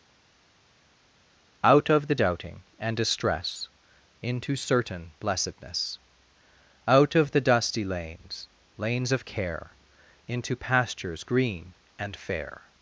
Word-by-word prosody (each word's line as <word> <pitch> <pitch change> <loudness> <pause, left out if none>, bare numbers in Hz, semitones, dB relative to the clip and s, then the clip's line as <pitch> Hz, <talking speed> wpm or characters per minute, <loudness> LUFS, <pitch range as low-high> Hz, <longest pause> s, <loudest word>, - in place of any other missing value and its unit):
Out 145 +2 +7
of 150 -1 +5
the 150 - +2
doubting 85 - -1 0.2
and 110 +1 -3
distress 115 -1 -1 0.5
Into 125 +3 -3
certain 105 - -1
blessedness. - - -2 0.9
Out 135 +5 +7
of 155 -4 +5
the 145 - +4
dusty 120 -3 +3
lanes 90 0 -8 0.3
lanes 120 +4 -1
of 130 -4 0
care 90 -9 -6 0.6
Into 120 +1 -4
pastures 110 -10 -1
green 95 -6 -1 0.2
and 100 -1 -7
fair. - - -7
115 Hz, 105 wpm, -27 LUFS, 95-130 Hz, 0.9 s, Out